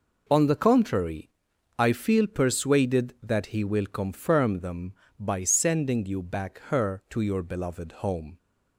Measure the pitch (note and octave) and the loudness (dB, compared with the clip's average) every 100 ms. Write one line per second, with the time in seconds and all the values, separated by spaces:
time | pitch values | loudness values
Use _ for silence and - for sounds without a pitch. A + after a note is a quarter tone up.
0 | _ _ _ D3 C#3+ D3 A3 B3+ G#3+ G#2 | _ _ _ 2 4 4 4 4 4 0
1 | E2+ D#2 - _ _ _ _ - A#2+ A#2 | -2 -6 -14 _ _ _ _ 0 0 2
2 | - A3 G#3+ - C3 - C3+ C#3+ B2+ B2+ | 2 2 2 0 0 0 2 2 4 2
3 | B2 _ G#2+ A2 G2+ G#2+ G2+ G#2 G2 - | 0 _ -2 -2 -2 -4 0 -2 -2 -4
4 | G2 - - D#3+ A#2+ F#2 F2+ F2 F#2 - | -6 -6 0 2 2 0 -6 -8 -10 -12
5 | _ _ G2+ G2 F#2 - E3+ D#3+ C3+ A#2+ | _ _ -6 -4 0 0 2 0 0 -2
6 | F#2+ G2 F2 G2+ F#2+ - - C#3+ G2+ F#2+ | -2 -6 -4 -6 -6 -10 -4 -2 -2 -4
7 | _ A#2+ G#2 F#2+ F2 F2+ F2+ F2 D#2+ - | _ -4 -2 -2 -4 -6 -6 -8 -14 -6
8 | G#2 F2 D2+ E2 _ _ _ | -4 -4 -8 -18 _ _ _